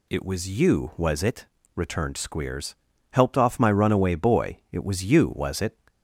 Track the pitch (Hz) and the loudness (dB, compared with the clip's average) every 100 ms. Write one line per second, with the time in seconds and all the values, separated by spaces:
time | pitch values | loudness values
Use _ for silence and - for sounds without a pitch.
0 | _ 92 92 92 92 98 175 90 64 - | _ -6 -4 -6 -6 0 2 2 -2 -2
1 | 82 76 101 - - _ _ - 85 - | -2 0 -2 -4 -20 _ _ -8 -6 -4
2 | 73 69 - 82 67 67 - - _ _ | -6 -6 -8 -8 -6 -8 -12 -16 _ _
3 | _ - 127 139 120 - 113 101 107 104 | _ 2 2 4 0 4 2 4 4 2
4 | 95 85 117 101 50 - _ - - 92 | 2 0 2 2 0 -10 _ -8 -6 -6
5 | 92 156 82 55 69 - 110 _ _ _ | 2 4 4 -2 -6 -2 -6 _ _ _